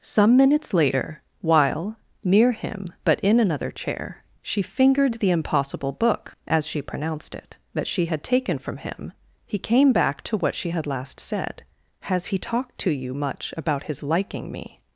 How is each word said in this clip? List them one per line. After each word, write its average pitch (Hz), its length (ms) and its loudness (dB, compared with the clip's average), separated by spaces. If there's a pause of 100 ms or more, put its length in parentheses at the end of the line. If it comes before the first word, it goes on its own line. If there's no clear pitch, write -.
Some 220 340 4
minutes 277 380 4
later, 151 480 0 (200)
while, 160 560 2 (260)
near 214 300 4
him - 380 -8 (140)
but 156 140 4
in 220 200 4
another 170 300 0
chair, - 540 -8 (180)
she - 220 -4
fingered 262 520 2
the 202 140 0
impossible 156 640 0
book, - 440 -2 (120)
as 156 180 2
she - 160 -4
pronounced 151 540 -6
it, - 240 -16 (160)
that 156 100 -2
she 170 220 -2
had 156 160 -4
taken 247 340 0
from - 200 -8
him, - 360 -10 (320)
he - 140 -4
came 262 340 4
back 143 300 0
to - 140 -4
what 160 180 0
she - 160 -4
had 165 160 -4
last 131 320 -6
said. - 420 -4 (400)
"Has 185 260 -2
he 190 120 -2
talked - 400 -4
to - 100 0
you 131 240 -4
much 143 440 -6
about 147 260 -2
his - 180 -6
'liking' 147 500 -4
me?" - 300 -12 (140)